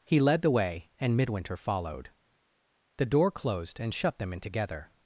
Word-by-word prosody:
He 160 -4 +4
led 145 +4 +5
the 160 -3 +5
way, 90 -8 0
and 120 -3 +2
Midwinter 100 -8 -1
followed. 85 -9 -4 0.9
The 140 - +2
door 150 - +5
closed 100 - -5
and 115 -1 -3
shut - - 0
them 95 -5 -5
in 90 - -8
together. - - -5
110 Hz, 180 wpm, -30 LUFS, 90-140 Hz, 0.9 s, led